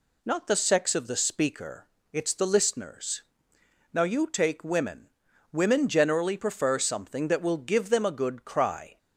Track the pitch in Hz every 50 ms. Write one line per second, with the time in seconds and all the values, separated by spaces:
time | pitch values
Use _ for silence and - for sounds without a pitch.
0 | _ _ _ _ _ 220 320 349 - - 214 - - - 196 180 180 - - 165
1 | 123 113 123 - - - - - 156 139 - - 85 78 64 - - _ _ _
2 | _ _ - 156 156 - - - 196 185 196 208 - - - - 95 78 - -
3 | - - - - _ _ _ _ _ _ _ _ _ _ _ _ _ _ - 165
4 | 170 180 220 285 311 311 - - 170 156 156 - - 160 170 170 143 98 80 62
5 | - _ _ _ _ _ _ _ _ _ - 156 180 202 247 285 294 190 151 160
6 | 151 151 156 165 170 185 202 196 - 214 - - 143 131 131 131 - - 123 104
7 | 95 - - 131 151 151 170 151 170 170 170 156 127 120 196 233 196 190 233 226
8 | 214 196 156 123 131 127 127 123 _ - - 156 131 104 82 76 78 - - _
9 | _ _ _